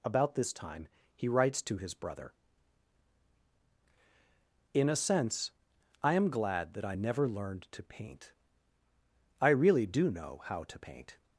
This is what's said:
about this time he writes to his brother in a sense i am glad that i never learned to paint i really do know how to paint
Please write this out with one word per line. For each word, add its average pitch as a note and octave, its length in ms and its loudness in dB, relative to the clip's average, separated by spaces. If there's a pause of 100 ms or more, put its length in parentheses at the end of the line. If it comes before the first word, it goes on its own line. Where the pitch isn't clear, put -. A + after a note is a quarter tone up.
about B2+ 320 2
this B2+ 160 0
time D#2+ 360 -10 (280)
he - 120 -4
writes B2+ 340 2
to G#2+ 160 -4
his F2+ 160 -8
brother D2+ 400 -10 (2500)
in C#3 160 4
a D3+ 60 2
sense - 560 0 (520)
i D3 100 4
am G3 160 4
glad F#2+ 440 -2
that G#2 100 -6
i G2 120 -4
never A#2+ 360 0
learned G2 420 -6
to - 120 -14
paint - 500 -16 (1040)
i C3+ 100 6
really C#3+ 360 6
do C3+ 240 2
know D#2 340 -8
how E2+ 200 -6
to - 160 -16
paint - 400 -16 (180)